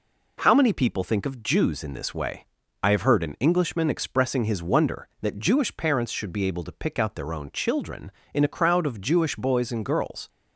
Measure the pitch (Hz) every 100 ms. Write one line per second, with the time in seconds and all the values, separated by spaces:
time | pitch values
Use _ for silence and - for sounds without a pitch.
0 | _ _ _ - 170 247 254 175 123 98
1 | - 104 135 131 107 175 131 73 73 62
2 | - 80 64 50 _ _ _ _ 98 104
3 | 113 107 80 71 143 175 170 - 160 -
4 | - 135 127 135 110 98 85 131 147 -
5 | - _ 107 - 113 269 269 - 160 139
6 | 120 - 98 98 95 87 85 - 156 -
7 | 110 - 73 80 71 - - 294 160 55
8 | - _ _ 143 143 - 170 175 156 113
9 | 107 170 160 - 127 123 120 117 107 156
10 | - - - _ _